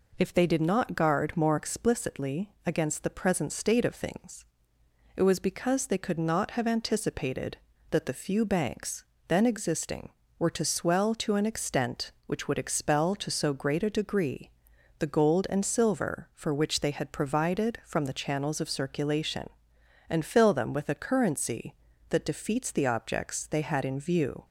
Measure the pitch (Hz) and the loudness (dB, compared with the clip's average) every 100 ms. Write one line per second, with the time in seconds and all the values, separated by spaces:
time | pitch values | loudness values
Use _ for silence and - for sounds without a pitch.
0 | _ - 175 - 175 165 160 214 - 175 | _ -2 2 4 4 4 2 2 0 2
1 | 156 143 151 - 156 151 - - 226 240 | 2 2 0 2 2 2 -2 0 0 0
2 | - - 139 143 208 _ - 160 156 - | -4 -4 -4 -4 -6 _ -4 0 -2 -2
3 | 165 - 190 180 147 - - 240 147 - | -6 0 0 2 -2 -2 2 2 2 -2
4 | - - - - - _ _ _ _ _ | -8 -8 -16 -20 -20 _ _ _ _ _
5 | _ - 190 180 190 - 254 262 - 190 | _ 2 4 4 0 -2 -2 0 0 -4
6 | - 165 160 165 214 - 226 226 - 214 | -2 -2 2 0 0 -2 0 0 0 0
7 | - - 131 131 - - _ _ - 160 | 0 -2 -4 -4 -6 -8 _ _ -2 0
8 | - - - 202 214 185 120 - - - | 0 -6 -2 0 2 2 0 -4 -10 -10
9 | _ _ - 170 240 208 - 156 - 69 | _ _ 2 4 4 2 -2 -2 -4 -8
10 | - _ _ _ 165 - 156 - 170 180 | -10 _ _ _ -2 0 -2 0 2 2
11 | 208 226 - 202 214 - - 143 123 - | 2 0 0 0 0 -2 -2 0 0 -2
12 | - _ - 147 - 135 131 - - 147 | -10 _ -8 -6 -2 -2 -2 -4 2 2
13 | 165 202 - - 151 135 143 156 214 214 | 2 -2 -4 -2 -2 0 -2 0 0 -2
14 | 208 202 151 - - _ _ _ _ _ | -2 -2 -2 -4 -14 _ _ _ _ _
15 | 151 160 151 175 196 196 196 - 226 165 | 0 4 6 4 2 0 0 2 2 2
16 | - - - - 165 143 156 - 147 143 | -2 -6 -12 -6 -2 0 0 0 -2 -2
17 | 143 - 147 151 165 185 220 226 - 175 | -6 -4 0 2 2 0 -2 -4 -4 -2
18 | 139 - - 139 143 151 160 - 135 - | -2 -4 -4 -2 -2 -2 -4 -4 -4 -2
19 | 147 151 156 - - _ _ _ _ _ | 0 0 -2 -6 -10 _ _ _ _ _
20 | _ 160 151 233 220 143 120 139 147 143 | _ -2 4 6 6 4 0 -2 -4 -6
21 | - 262 220 143 - 117 - _ _ _ | -2 2 2 0 -4 -6 -10 _ _ _
22 | - 190 - 151 - 233 - - 135 113 | -2 -2 -2 -4 -2 -2 -2 0 0 0
23 | - - - - - 156 147 147 135 135 | -2 -6 -4 -10 -4 -4 0 -2 -2 -4
24 | 143 175 139 - - | 0 0 0 -4 -14